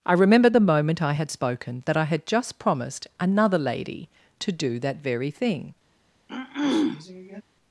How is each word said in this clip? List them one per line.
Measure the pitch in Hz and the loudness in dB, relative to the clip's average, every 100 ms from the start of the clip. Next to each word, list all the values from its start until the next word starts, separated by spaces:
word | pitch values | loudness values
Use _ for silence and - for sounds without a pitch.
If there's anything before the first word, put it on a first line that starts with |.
I | - | 2
remembered | 180 196 233 240 | 4 6 6 6
the | 233 | 6
moment | 196 151 151 165 | 4 4 2 0
I | 151 | -2
had | 147 151 | -2 -4
spoken | - 127 123 - 123 143 | -4 -4 -4 -8 -8 -2
that | 156 | 0
I | |
had | 151 160 - | 0 -2 0
just | 220 - - | -2 -2 -4
promised | - 143 123 - - - | -2 0 -4 -12 -18 -4
another | 180 202 220 180 | 0 2 2 2
lady | 131 123 131 160 160 _ _ _ | 0 -4 -8 -12 -16 _ _ _
to | - | -6
do | 165 135 120 | -2 -4 -2
that | 139 151 | -4 -4
very | 143 120 139 | -4 -4 -4
thing. | - 247 156 - - _ _ _ _ _ 247 254 277 285 - - 151 175 185 185 214 _ _ _ | -4 -4 -4 -8 -18 _ _ _ _ _ -14 -10 -4 0 0 0 -4 -16 -20 -18 -18 _ _ _